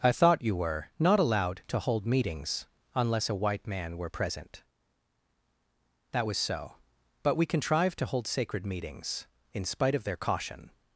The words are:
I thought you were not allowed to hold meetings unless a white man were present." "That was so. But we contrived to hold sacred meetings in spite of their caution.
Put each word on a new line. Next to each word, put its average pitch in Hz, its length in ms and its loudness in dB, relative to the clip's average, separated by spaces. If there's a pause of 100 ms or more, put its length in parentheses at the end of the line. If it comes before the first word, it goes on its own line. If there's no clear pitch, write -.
I 127 80 6
thought 170 300 6
you 107 140 2
were 82 320 -2 (100)
not 185 220 6
allowed 104 480 2
to 113 120 0
hold 110 260 0
meetings 104 600 -2 (280)
unless 117 340 0
a 110 60 0
white 101 340 -2
man 85 300 -4
were 87 100 -4
present." - 560 -6 (1500)
"That 120 140 0
was 107 120 -2
so. 76 380 -4 (480)
But 143 120 2
we 160 120 2
contrived 165 520 0
to 123 80 -2
hold 123 200 -2
sacred 104 400 -4
meetings 82 600 -6 (260)
in 98 120 -4
spite 135 300 0
of 127 100 -4
their 92 120 -4
caution. - 540 -4 (240)